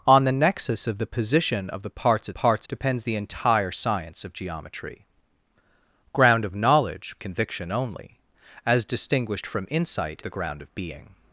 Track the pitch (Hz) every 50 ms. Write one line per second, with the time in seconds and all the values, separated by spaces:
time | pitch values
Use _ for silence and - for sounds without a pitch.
0 | _ - 135 135 135 135 131 135 147 180 196 - - - 117 - - 120 104 101
1 | 113 - - 123 110 107 135 165 165 - 127 101 95 92 - 101 104 101 _ -
2 | - 123 113 107 - - 95 - - 123 110 107 - - 127 - - 135 131 120
3 | 110 120 110 104 101 - - - - 127 113 107 98 92 - - - 120 107 92
4 | 80 82 82 - - 90 - - 95 90 82 78 76 - - - - 78 - -
5 | _ _ _ _ _ _ _ _ _ _ _ _ _ _ _ _ _ _ _ _
6 | _ _ - - 131 120 117 113 107 95 92 101 107 123 147 151 123 87 80 95
7 | - - - _ - 98 87 - 95 - - - 92 85 95 120 135 117 85 -
8 | - - _ _ _ _ _ _ _ - - - _ 120 120 123 110 - 120 -
9 | - - 147 131 120 104 104 - - - - 104 95 - 143 165 170 - - -
10 | 85 78 78 - - 95 - 101 87 78 76 73 71 - _ - 92 82 73 71
11 | - - 92 _ _ _